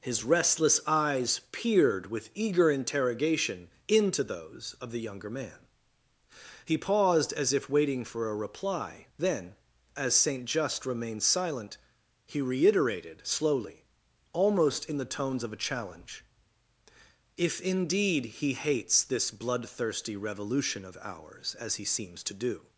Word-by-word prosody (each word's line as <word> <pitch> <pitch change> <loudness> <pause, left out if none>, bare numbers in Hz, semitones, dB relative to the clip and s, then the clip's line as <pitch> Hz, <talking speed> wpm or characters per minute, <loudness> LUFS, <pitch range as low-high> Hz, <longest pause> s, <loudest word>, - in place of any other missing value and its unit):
His 120 -3 -2
restless 160 +2 +5
eyes 145 -6 +2
peered 185 - +2
with 110 -1 -7
eager 185 -6 +3
interrogation 135 - 0 0.2
into 210 -3 +4
those 80 -2 -10
of 125 -2 -10
the 120 - -5
younger 105 -2 -9
man. 125 0 -10 1.0
He 160 - +1
paused 185 -4 +3
as 140 -2 +1
if 140 - -1
waiting 140 -3 +2
for 115 0 -5
a 105 - -4
reply; 170 - -6
then, 150 - -2 0.4
as - - +1
Saint 135 -5 +5
Just 145 +1 -1
remained 115 -3 -5
silent, 150 - +1 0.5
he 145 - -4
reiterated 130 - +2
slowly, 145 -8 -1 0.5
almost 175 -6 +2
in 150 - -5
the 130 -2 -5
tones 135 -3 -3
of 115 -2 -6
a - - -9
challenge: - - -6 1.1
"If 175 -2 0
indeed 185 - 0
he 145 -2 0
hates 130 -4 +3
this - - -1
bloodthirsty 115 -1 -4
revolution 105 +1 -3
of 95 - -16
ours - - -9
as - - -2
he 105 - -9
seems 95 -5 -2
to - - -3
do." 120 +5 -5
130 Hz, 135 wpm, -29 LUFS, 115-160 Hz, 1.1 s, restless